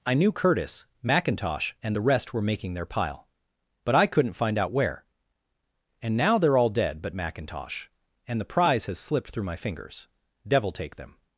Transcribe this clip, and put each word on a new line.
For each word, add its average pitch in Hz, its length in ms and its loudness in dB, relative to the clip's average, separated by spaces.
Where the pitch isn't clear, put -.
'I 127 100 2
knew 180 160 6
Curtis, 113 540 0
McIntosh 120 800 0
and 107 120 -2
the 104 60 0
rest 123 320 2
were 117 80 -2
making 104 320 -2
their 87 120 -6
pile, 78 420 -4
but 120 100 2
I 185 120 6
couldn't 127 260 2
find 107 240 0
out 95 140 0
where; 113 340 -2
and 113 160 0
now 202 220 2
they're 147 180 4
all 120 120 6
dead 87 320 0
but 90 140 -6
McIntosh, 80 760 -8
and 117 120 -4
the 101 60 -4
prize 160 420 2
has 95 120 -2
slipped - 320 -2
through 113 120 -4
my 87 140 -4
fingers, - 500 -10
devil 104 240 2
take 80 260 -10
them! - 220 -18